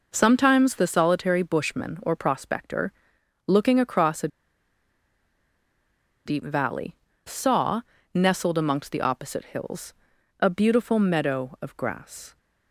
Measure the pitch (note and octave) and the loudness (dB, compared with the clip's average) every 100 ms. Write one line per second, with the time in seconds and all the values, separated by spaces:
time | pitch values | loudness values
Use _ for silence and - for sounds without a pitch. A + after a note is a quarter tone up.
0 | _ - A3 B3 C4+ C4 C4 - F3+ F3+ | _ 2 4 6 6 6 4 0 0 2
1 | E3 F3+ F#3 F3+ F3+ D#3+ - - - E3 | 2 2 0 0 0 -2 -2 -6 -8 -6
2 | - D#3+ - C3+ - - - - F3+ _ | -4 -2 -2 -4 -4 -8 -6 -6 -6 _
3 | _ _ _ _ - G3 A#3 B3+ B3 - | _ _ _ _ 2 2 4 2 2 2
4 | D#3+ D#3+ D#3 _ _ _ _ _ _ _ | 0 0 -8 _ _ _ _ _ _ _
5 | _ _ _ _ _ _ _ _ _ _ | _ _ _ _ _ _ _ _ _ _
6 | _ _ - D3 D3+ C#3+ B2+ C#2 - _ | _ _ -6 -6 -2 -2 -2 -4 -10 _
7 | _ _ - - C4+ A3 B2+ G#3+ - _ | _ _ -16 -4 0 2 2 -2 -6 _
8 | _ F3+ F#3 F#3+ F3+ E3 D3+ C#3 - - | _ 0 2 2 -2 0 0 -2 -4 -4
9 | B2+ B2+ C#3 - - - - - - _ | -4 -4 -8 -10 -8 -10 -8 -12 -14 _
10 | _ _ _ _ F#3+ F3+ G#3+ A#3 - A3+ | _ _ _ _ -2 2 2 2 0 0
11 | F#3+ E3 D3 C3 B2+ - D3+ - A#2 - | 2 0 0 -4 -6 -10 -14 -6 -6 -6
12 | - - - _ _ _ _ | -14 -20 -20 _ _ _ _